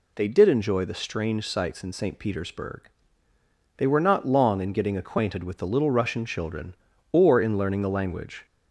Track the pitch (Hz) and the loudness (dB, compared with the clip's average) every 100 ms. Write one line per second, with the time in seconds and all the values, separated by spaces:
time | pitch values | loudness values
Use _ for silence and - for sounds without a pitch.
0 | _ - 104 139 208 127 101 95 90 - | _ -4 2 6 6 6 0 -2 -2 -6
1 | - 110 110 110 - - 87 - 95 - | -8 -4 -2 -2 -4 -4 -4 -6 -12 -6
2 | 101 - 107 85 85 - - - _ _ | -6 -6 -6 -6 -8 -10 -12 -12 _ _
3 | _ _ _ _ _ _ _ _ 135 147 | _ _ _ _ _ _ _ _ 0 2
4 | 185 196 135 135 120 98 95 98 101 98 | 2 2 2 4 4 2 0 -2 -2 -4
5 | - 120 107 95 90 90 90 127 151 120 | -4 -2 -2 -2 -8 -8 -2 0 2 0
6 | 117 120 113 - 80 78 87 - _ _ | 0 -4 -6 -6 -6 -8 -12 -16 _ _
7 | _ 160 185 120 110 101 98 98 98 98 | _ 4 6 6 4 0 0 0 -2 -2
8 | 95 82 - - - _ _ | -4 -6 -10 -16 -20 _ _